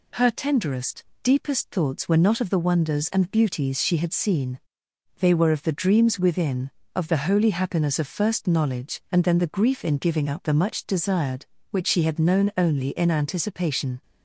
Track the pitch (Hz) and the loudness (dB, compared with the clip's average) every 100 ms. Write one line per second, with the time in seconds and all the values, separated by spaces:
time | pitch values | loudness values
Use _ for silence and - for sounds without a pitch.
0 | _ - 247 - 277 277 147 131 127 - | _ 0 0 0 -2 0 0 -4 -6 -12
1 | - - 247 277 - 269 - - 143 135 | -20 -6 0 0 0 -6 -4 -2 -2 -2
2 | - 160 180 226 190 185 170 175 160 147 | 0 4 4 2 0 0 0 0 0 -2
3 | 151 190 180 220 220 - 135 135 - 147 | -2 -2 0 0 0 0 -4 -2 -2 -2
4 | 170 - 220 160 127 127 _ _ _ _ | -2 -4 -2 0 -2 -6 _ _ _ _
5 | _ _ 180 170 160 156 - 147 185 214 | _ _ 2 4 2 2 -2 0 2 4
6 | 233 - 180 170 156 127 131 _ - - | 4 2 0 0 -2 -2 -6 _ -8 -6
7 | 160 151 151 202 220 175 185 165 147 - | -2 -2 2 2 2 0 -2 0 0 -2
8 | 143 - 214 220 - 165 147 123 131 - | -6 -2 -2 0 0 0 0 -2 -6 -12
9 | _ 180 175 175 175 - 233 262 170 143 | _ 0 2 2 0 0 0 0 -2 0
10 | 170 156 147 143 - 147 190 - - 185 | 0 0 -2 -2 0 2 0 -4 -4 -4
11 | 208 185 135 131 - - _ 196 185 180 | 0 0 -2 -4 -10 -20 _ -4 -2 0
12 | 160 156 160 190 202 - 175 139 131 - | 0 2 2 2 2 2 0 0 -2 0
13 | 175 156 143 175 214 - 175 - 131 127 | 0 0 -2 -4 -6 -4 -4 -2 -6 -8
14 | _ _ | _ _